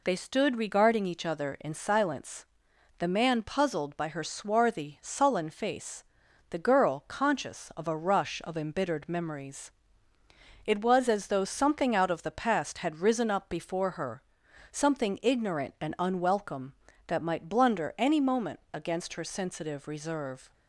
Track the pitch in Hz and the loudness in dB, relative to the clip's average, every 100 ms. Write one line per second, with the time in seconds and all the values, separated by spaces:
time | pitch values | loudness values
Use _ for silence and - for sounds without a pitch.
0 | - 180 - 262 285 233 214 202 220 226 | 0 -2 0 2 2 2 0 6 6 6
1 | 190 165 170 151 143 - 151 156 - 208 | -2 -4 -4 -2 -4 -4 -8 -6 0 2
2 | 190 135 - - - _ _ _ _ _ | 2 -2 -10 -18 -18 _ _ _ _ _
3 | 175 190 254 240 202 - 285 190 147 - | 0 2 2 2 -2 0 2 0 -4 -4
4 | 156 165 156 - 208 220 233 220 147 143 | -6 -4 -8 -8 0 2 2 0 -10 -12
5 | - - 277 208 156 - 208 135 - - | -12 2 2 2 -4 -6 -6 -6 -10 -16
6 | _ _ _ _ _ 175 196 269 185 135 | _ _ _ _ _ -4 4 6 4 0
7 | - - 285 277 123 - - - 165 156 | -8 0 0 0 -4 -12 -14 -8 -4 -2
8 | 170 196 147 - - 160 151 151 185 156 | 2 2 2 -6 -6 -4 -4 -2 -2 -2
9 | 143 175 165 147 135 143 - _ _ _ | -2 -4 -4 -8 -10 -14 -18 _ _ _
10 | _ _ _ _ - - - 208 233 254 | _ _ _ _ -20 -10 -2 0 6 6
11 | 254 214 - 202 190 - 285 294 262 208 | 6 0 2 0 0 2 2 2 2 4
12 | 185 165 160 - 226 196 147 - 175 156 | 2 0 -4 -4 0 0 0 -6 -6 2
13 | 196 226 226 196 - 170 - 185 190 175 | 2 4 0 -2 -2 -8 -4 -2 -2 -2
14 | 135 110 _ _ _ - - - 285 277 | -6 -8 _ _ _ -20 -14 2 2 4
15 | 214 196 226 262 214 156 135 _ 156 - | 0 2 2 2 0 -2 -4 _ -8 -2
16 | 180 185 175 196 - 139 131 _ - _ | -2 2 2 2 -2 -10 -10 _ -20 _
17 | - 165 160 165 165 208 254 196 151 - | -4 -2 0 -4 -2 2 4 2 -4 -2
18 | 254 311 269 254 175 110 _ 160 - 170 | 2 2 2 0 -4 -10 _ -8 -4 -4
19 | - - 160 - 185 - 156 143 - 151 | -4 -10 -8 -6 -6 -6 -8 -8 -8 -8
20 | 156 160 139 131 - _ | -6 -6 -6 -10 -16 _